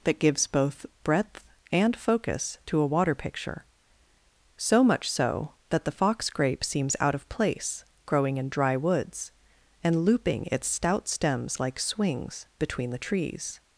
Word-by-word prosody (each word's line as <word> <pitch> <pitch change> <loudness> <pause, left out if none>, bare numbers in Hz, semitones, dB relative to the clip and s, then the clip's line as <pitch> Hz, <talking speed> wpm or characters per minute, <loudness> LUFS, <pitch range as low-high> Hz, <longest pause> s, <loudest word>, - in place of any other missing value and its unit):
that 160 - +1
gives 150 -2 +4
both 140 0 0 0.2
breadth 205 +7 0 0.3
and 215 +7 +4
focus 230 -1 -1
to 160 - +1
a 150 - +4
water 160 +1 +2
picture, - - -8 0.9
so 230 +3 +5
much 250 - +4
so - - -1 0.2
that - - 0
the - - -1
Fox 205 +4 +1
Grape 135 -3 0
seems 140 -2 +1
out 145 0 +3
of 140 - -10
place - - -2 0.2
growing 135 -2 +1
in 130 +1 -3
dry 135 -1 +2
woods 160 0 -1 0.5
and 165 0 +2
looping 230 +4 +2
its - - -1
stout - - +1
stems - - -1
like 130 0 -3
swings 185 - -2
between 130 -5 -3
the 125 - -5
trees. 170 +6 -4
150 Hz, 150 wpm, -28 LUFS, 135-190 Hz, 0.9 s, so